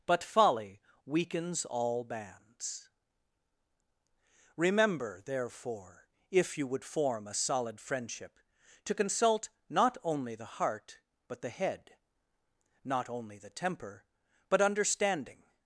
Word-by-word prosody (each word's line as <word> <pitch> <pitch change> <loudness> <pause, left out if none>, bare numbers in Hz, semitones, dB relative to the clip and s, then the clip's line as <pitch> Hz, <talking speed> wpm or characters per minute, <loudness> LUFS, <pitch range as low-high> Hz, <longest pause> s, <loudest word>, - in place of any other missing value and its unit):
But 175 -1 +4
folly 110 - +4 0.2
weakens 170 +2 -1
all 120 0 -1
bands: 110 -1 -9 1.7
remember, 180 - +3
therefore, 120 -5 -7 0.2
if 180 -4 +3
you 145 -2 -1
would 135 +1 -4
form 125 -9 -1
a 105 - -12
solid 115 +1 0
friendship, 130 -5 -6 0.5
to 210 - -1
consult 215 +2 +3 0.2
not 250 0 +4
only 140 -8 -2
the 115 +1 -13
heart - - -4 0.3
but - - -11
the - - -5
head, - - -4 0.9
not 125 -2 -2
only 115 -4 -9
the 100 0 -17
temper, 165 - -6 0.4
but 190 +1 +5
understanding." 200 -1 +2
135 Hz, 110 wpm, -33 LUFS, 115-180 Hz, 1.7 s, but